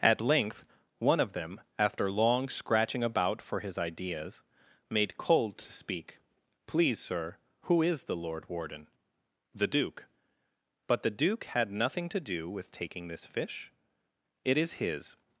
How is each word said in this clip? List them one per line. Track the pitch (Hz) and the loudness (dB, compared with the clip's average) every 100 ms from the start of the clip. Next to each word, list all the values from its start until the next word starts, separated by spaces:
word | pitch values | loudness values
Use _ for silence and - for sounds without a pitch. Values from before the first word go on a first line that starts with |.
At | 113 110 | 6 4
length | 120 151 107 - - _ _ _ | 4 2 2 -6 -20 _ _ _
one | 120 165 | 2 4
of | 113 | 2
them, | 90 82 98 - - | -2 -6 -10 -12 0
after | 104 - 98 | 0 2 0
long | 101 113 123 131 | 4 4 4 0
scratching | - - 110 113 127 | -8 2 2 2 0
about | 117 113 90 104 | 0 2 2 0
for | - 101 | -4 -4
his | 95 92 | -4 -4
ideas, | 85 82 90 80 82 - _ _ _ _ _ | -4 -4 -6 -4 -8 -12 _ _ _ _ _
made | 110 104 - | 0 0 -2
cold | - 160 110 - | 4 4 4 -4
to | - | -14
speak, | - - 87 - - _ _ _ _ | -12 -6 -8 -8 -20 _ _ _ _
"Please, | - 156 160 110 | -2 2 2 0
sir, | - 87 82 - _ _ | -2 -2 -4 -8 _ _
who | - 175 | 2 4
is | 165 160 | 4 0
the | - | -4
Lord | 87 85 80 - | -4 -2 -6 -4
Warden?" | 85 80 78 76 _ _ _ _ _ _ | -6 -4 -10 -16 _ _ _ _ _ _
"The | 101 101 | -2 2
Duke." | 143 98 - - _ _ _ _ _ _ _ - | 2 0 -4 -20 _ _ _ _ _ _ _ 0
"But | 120 | 2
the | 117 | 2
duke | 104 160 226 | 2 0 0
had | - 123 110 | -2 0 0
nothing | 101 123 - 170 | 0 0 0 -4
to | - | -4
do | 127 87 82 | -2 -4 -4
with | 101 - | -6 -8
taking | - 85 87 87 | -8 -8 -8 -10
this | 82 | -10
fish?" | - 117 175 - - _ _ _ _ _ _ _ | -6 -4 -4 -8 -14 _ _ _ _ _ _ _
"It | - 139 | 2 2
is | 165 | 2
his." | - 98 73 - - _ _ | -2 -2 -2 -6 -16 _ _